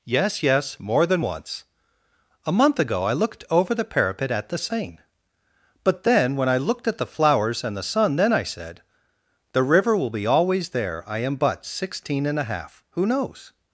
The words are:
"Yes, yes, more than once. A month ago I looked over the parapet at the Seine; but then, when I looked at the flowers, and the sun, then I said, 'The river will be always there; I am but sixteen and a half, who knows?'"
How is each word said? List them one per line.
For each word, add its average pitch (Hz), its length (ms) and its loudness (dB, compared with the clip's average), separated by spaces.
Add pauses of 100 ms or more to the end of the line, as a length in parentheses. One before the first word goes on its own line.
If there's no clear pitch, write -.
"Yes, 139 380 0
yes, 135 380 2
more 113 260 2
than 175 160 0
once. 87 440 -6 (800)
A 156 60 -2
month 277 280 2
ago 107 240 0
I 104 80 2
looked 196 380 -2
over 185 240 2
the 220 100 -4
parapet 117 480 -2
at 107 160 -4
the 175 80 -6
Seine; 185 420 -6 (840)
but 185 200 0
then, 151 320 4
when 131 120 2
I 127 80 4
looked 170 320 -2
at 220 80 -2
the 123 100 -4
flowers, 120 580 2
and 104 120 -4
the 95 60 -4
sun, 185 340 0
then 208 160 2
I 147 120 0
said, 82 360 -12 (720)
'The 131 100 2
river 190 340 4
will 135 140 0
be 104 160 -4
always 175 440 0
there; 90 360 -4
I 107 120 -6
am 135 180 -4
but 131 300 -2
sixteen 143 600 -6
and 147 120 -2
a 143 60 -4
half, 90 380 -8 (100)
who 180 140 -2
knows?'" - 460 -4 (220)